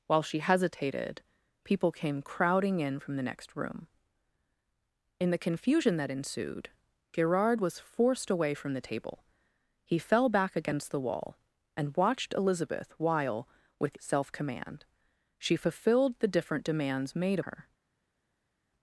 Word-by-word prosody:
While 155 0 +5
she 155 +1 -3
hesitated, 175 -6 +1 0.4
people 185 -4 +2
came 150 -4 -3
crowding 185 +4 +2
in 140 -2 -2
from 140 0 -7
the 135 - -2
next 125 - -7
room. - - -7 1.3
In 180 -1 +2
the 175 - +2
confusion 210 - +2
that 140 -3 -2
ensued, 135 +1 -6 0.4
Gerard 195 +8 +3
was 175 -4 -1
forced 245 -1 +1
away 160 -6 +2
from 145 -1 -5
the 130 - -3
table. 115 -1 -8 0.6
He 170 - 0
fell 225 - +4
back 190 -3 +2
against 150 -3 -2
the 145 - -1
wall, 120 - -5 0.4
and 145 -3 -4
watched 205 +8 +2
Elizabeth 190 -5 -1
while, 150 -8 0 0.3
with 145 0 -2
self 140 -2 -1
command, 140 -5 -7 0.5
she 170 - +2
fulfilled 235 - +3
the 225 - +2
different 175 -5 0
demands 135 -3 -1
made 185 +1 +1
her. 160 - -7
165 Hz, 135 wpm, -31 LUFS, 145-190 Hz, 1.3 s, While